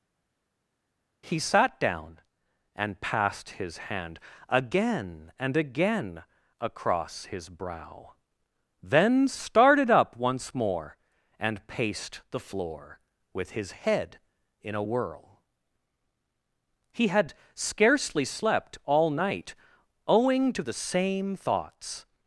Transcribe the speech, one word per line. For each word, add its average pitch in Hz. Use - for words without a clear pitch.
He 160
sat 214
down 82
and 104
passed -
his 87
hand 85
again 123
and 135
again 147
across 92
his 87
brow, 82
then 214
started 269
up 160
once 123
more 90
and 107
paced -
the 131
floor, 80
with 92
his 101
head 135
in 104
a 104
whirl. 104
He 233
had 180
scarcely 214
slept -
all 156
night 151
owing 262
to 196
the 120
same 190
thoughts. -